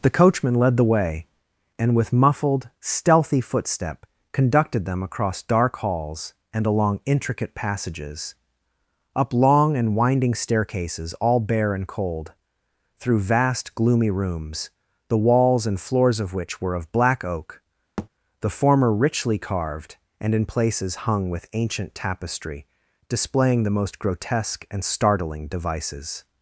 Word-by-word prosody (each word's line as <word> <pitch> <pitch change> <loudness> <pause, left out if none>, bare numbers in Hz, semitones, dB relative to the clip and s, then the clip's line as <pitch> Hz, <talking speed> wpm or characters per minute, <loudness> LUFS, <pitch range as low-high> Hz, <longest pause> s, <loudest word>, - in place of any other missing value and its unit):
The 135 - +5
coachman 170 -7 +5
led 120 0 +4
the 125 - +6
way, 95 -8 +1 0.5
and 120 +1 +2
with 115 +1 +1
muffled, 135 0 +3
stealthy 160 -5 +3
footstep - - -4 0.3
conducted 135 - +2
them 95 0 -4
across 95 0 -4
dark 120 +2 +2
halls 80 -6 -5 0.2
and 110 0 -2
along 105 -2 +1
intricate 140 -2 -2
passages, 80 -7 -6 0.8
up 135 -1 0
long 145 +4 +5
and 115 -4 +1
winding 125 +2 +3
staircases 90 -7 -3
all 120 +3 +3
bare 110 -2 0
and 95 0 -6
cold; 85 -7 -6 0.6
through 120 -3 +1
vast 115 +4 0
gloomy 115 -1 +3
rooms, 85 -6 -4 0.4
the 115 - +1
walls 120 +1 +4
and 100 -3 -2
floors 125 +5 +2
of 95 -4 -5
which 90 -3 -6
were 90 -1 -3
of 85 -3 -7
black 125 +2 +3
oak, 85 -3 -8 0.8
the - - -1
former 140 -4 +4
richly 115 -1 +1
carved, 80 -7 -6 0.2
and 110 +1 -1
in 110 -1 +1
places 105 -3 -2
hung 105 -5 0
with 85 +1 -7
ancient 110 -3 -3
tapestry, 85 -6 -7 0.4
displaying 130 -3 +2
the 105 -1 0
most 100 -2 -4
grotesque 100 +2 -3
and 100 -2 -6
startling 85 -8 0
devices. 80 -3 -6
110 Hz, 135 wpm, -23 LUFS, 90-125 Hz, 0.8 s, the